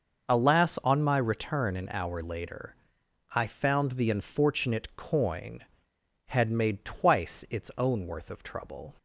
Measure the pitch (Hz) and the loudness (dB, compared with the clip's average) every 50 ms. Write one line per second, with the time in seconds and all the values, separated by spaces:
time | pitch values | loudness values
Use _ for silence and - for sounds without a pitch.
0 | _ _ _ _ _ - 127 120 120 139 156 170 175 165 - - - 127 139 147 | _ _ _ _ _ 2 4 6 6 6 6 6 4 4 0 0 2 2 2 4
1 | 151 143 143 139 123 113 104 - - - 151 143 127 101 92 92 92 95 - 101 | 4 2 2 2 2 2 0 -2 -2 -4 -2 0 0 0 0 -2 -4 -4 -4 -4
2 | 90 87 87 85 82 82 82 85 85 - - - - - - _ _ _ _ _ | -4 -4 -4 -6 -6 -6 -4 -6 -6 -6 -8 -12 -12 -16 -16 _ _ _ _ _
3 | _ _ _ _ _ _ - 120 117 107 - - - 139 139 143 143 135 127 127 | _ _ _ _ _ _ -2 -2 -2 -2 -4 0 0 2 2 2 2 0 0 0
4 | 120 110 107 101 - - - - 147 147 143 - - 127 113 110 - - - - | 0 2 0 0 -4 -4 0 2 2 2 2 0 -2 0 -2 -2 -4 -8 -16 -16
5 | - - - 151 123 90 80 92 104 110 113 123 - _ _ _ _ _ _ _ | -6 -2 0 0 2 0 -2 -6 -8 -12 -14 -16 -18 _ _ _ _ _ _ _
6 | _ _ _ _ _ - - 127 117 110 113 113 113 110 104 98 _ - - - | _ _ _ _ _ -2 0 0 2 2 2 2 2 0 0 -2 _ -14 -8 2
7 | - 180 151 101 80 - - - - - - 101 - - - - 127 131 127 107 | 4 4 4 4 0 -2 -4 -6 -4 -4 -6 -8 -8 -8 -4 -2 0 0 0 -2
8 | 90 85 85 80 - - - - - - - - - - - 69 73 143 - _ | -4 -6 -8 -10 -10 -12 -14 -12 -12 -10 -10 -10 -10 -10 -12 -12 -12 -14 -16 _